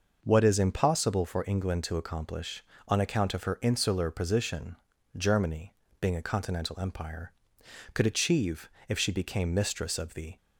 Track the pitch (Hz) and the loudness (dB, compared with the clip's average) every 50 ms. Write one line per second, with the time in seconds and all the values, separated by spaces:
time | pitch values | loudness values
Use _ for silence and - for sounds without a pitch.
0 | _ _ _ _ _ 107 107 110 110 107 95 101 98 92 - - - 147 160 - | _ _ _ _ _ 6 6 8 8 6 6 6 2 2 4 4 4 4 4 4
1 | - 113 98 95 87 - - 92 - - 101 98 92 92 87 87 85 - 87 82 | 0 0 2 0 -2 0 -2 -4 -2 0 -2 0 0 0 0 -2 -2 -2 -4 -4
2 | - - 85 82 78 - 82 80 85 - - - _ _ - - - - 101 101 | -4 -4 -6 -6 -6 -6 -8 -8 -8 -8 -10 -12 _ _ -20 -20 -2 0 2 2
3 | 101 - - 113 101 95 - 90 - 95 92 - - 120 123 - - 113 98 90 | 2 2 2 0 0 0 0 -4 -2 -4 -4 0 2 0 2 2 2 0 2 2
4 | 85 80 - - 87 85 104 120 - - - 78 - 87 87 _ _ _ _ _ | 0 -2 -2 -4 -2 0 0 0 0 -2 -6 -8 -8 -10 -14 _ _ _ _ _
5 | _ _ - 95 90 101 107 107 98 82 80 78 82 - _ _ _ _ _ _ | _ _ -10 0 2 4 4 4 4 0 -2 -6 -10 -16 _ _ _ _ _ _
6 | - 95 90 82 - - - 101 92 - 90 85 82 - - - 92 95 - - | 0 0 0 0 -4 -2 -2 -2 -2 -2 -4 -4 -4 -6 -6 -4 -4 -4 -4 -6
7 | 82 80 80 80 82 - _ _ _ _ _ _ _ - - - - - - - | -10 -10 -10 -10 -12 -14 _ _ _ _ _ _ _ -20 -20 -18 -20 -8 -2 0
8 | 110 113 - - - - 175 156 107 85 80 - - - _ - - - 104 - | 0 2 2 0 2 2 2 2 2 0 -4 -6 -10 -20 _ -20 -6 -6 -2 -2
9 | - - 87 95 90 - - 104 90 85 85 98 104 - - - 82 80 - - | 0 0 0 -2 -4 -2 -2 0 0 2 2 2 2 0 -2 -4 -4 -4 -4 -6
10 | 85 87 - - 80 82 90 _ _ _ _ | -6 -8 -8 -10 -10 -10 -14 _ _ _ _